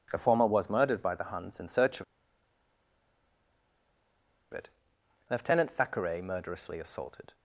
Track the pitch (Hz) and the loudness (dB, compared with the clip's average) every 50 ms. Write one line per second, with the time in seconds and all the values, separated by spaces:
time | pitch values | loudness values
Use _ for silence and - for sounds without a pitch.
0 | _ - - - - 127 113 117 117 107 107 104 90 - 107 117 135 135 120 98 | _ -6 -6 0 4 4 6 6 6 6 4 2 2 2 2 2 2 2 2 0
1 | - 90 90 - - - 107 87 90 95 - - 87 87 - 120 127 135 - - | 0 -2 -2 -2 -6 -8 -6 -8 -8 -10 -12 -12 -12 -2 2 4 4 4 2 -4
2 | - _ _ _ _ _ _ _ _ _ _ _ _ _ _ _ _ _ _ _ | -14 _ _ _ _ _ _ _ _ _ _ _ _ _ _ _ _ _ _ _
3 | _ _ _ _ _ _ _ _ _ _ _ _ _ _ _ _ _ _ _ _ | _ _ _ _ _ _ _ _ _ _ _ _ _ _ _ _ _ _ _ _
4 | _ _ _ _ _ _ _ _ _ _ - - - - _ _ _ _ _ _ | _ _ _ _ _ _ _ _ _ _ -12 -12 -12 -14 _ _ _ _ _ _
5 | _ _ _ _ _ _ 123 120 - - - 170 165 165 - - 131 - - 117 | _ _ _ _ _ _ -6 -4 0 2 4 4 2 0 0 -2 -2 0 0 -2
6 | 92 85 85 87 92 95 92 90 87 87 87 - - - 82 82 78 - - - | -2 -2 -2 -4 -4 -4 -4 -4 -4 -6 -10 -10 -8 -10 -10 -8 -8 -10 -8 -10
7 | 65 - - - - - _ _ | -10 -10 -12 -18 -20 -20 _ _